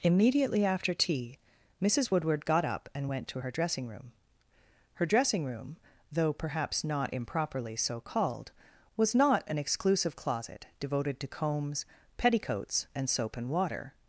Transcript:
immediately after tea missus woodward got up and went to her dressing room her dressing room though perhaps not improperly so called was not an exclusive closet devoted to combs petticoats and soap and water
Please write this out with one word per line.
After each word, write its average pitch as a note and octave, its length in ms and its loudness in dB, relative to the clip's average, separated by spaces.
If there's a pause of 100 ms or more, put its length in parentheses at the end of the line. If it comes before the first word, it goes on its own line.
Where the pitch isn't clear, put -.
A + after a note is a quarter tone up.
immediately G#3 600 4
after F#3 300 0
tea B2+ 420 -2 (420)
missus A3 320 2
woodward D#3+ 360 2
got D#3+ 180 2
up A#2 320 -4
and C#3 140 -2
went C3+ 220 -4
to - 100 -6
her B2+ 120 -6
dressing D#3+ 360 -2
room A#2 240 -12 (840)
her F3 100 2
dressing G3 400 2
room B2+ 320 -8 (340)
though D#3 220 2
perhaps D3+ 500 -4
not D3 300 -2
improperly B2 640 -4
so A#2 240 -4
called B2 500 -2 (460)
was A3 180 2
not C4 320 4
an D3+ 120 -2
exclusive F#3 580 0
closet - 500 -4 (140)
devoted C#3 400 -2
to C3 80 -4
combs D3 560 -2 (320)
petticoats - 760 0
and C3 160 -2
soap - 280 -2
and A#2+ 120 -4
water D3+ 460 -2 (140)